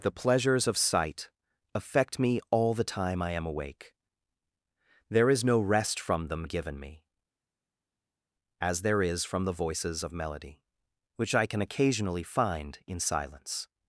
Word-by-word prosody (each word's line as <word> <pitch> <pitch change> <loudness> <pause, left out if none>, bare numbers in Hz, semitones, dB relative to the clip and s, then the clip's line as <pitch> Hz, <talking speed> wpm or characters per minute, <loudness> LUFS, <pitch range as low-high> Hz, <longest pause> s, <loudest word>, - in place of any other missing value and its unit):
The - - 0
pleasures 130 0 +3
of - - +1
sight - - +2 0.5
affect 130 -2 0
me 125 -2 +2
all 115 0 +3
the 115 0 0
time 90 -4 -3
I 85 0 -2
am 85 -1 -4
awake. 75 -4 -8 1.2
There 115 +3 +6
is 135 -3 +4
no 120 -2 +5
rest 105 +1 +2
from 80 -1 -2
them 80 0 -6
given 80 -2 -6
me, 75 +3 -16 1.6
as 85 +1 0
there 105 -2 +3
is 85 -1 0
from 95 +3 -3
the 95 -3 -3
voices 80 0 -3
of - - -8
melody, 75 -3 -9 0.5
which - - -1
I - - +5
can 105 - -3
occasionally 105 -6 0
find 80 - -2
in 90 -2 -9
silence. 70 -3 -3
90 Hz, 150 wpm, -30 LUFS, 80-115 Hz, 1.6 s, There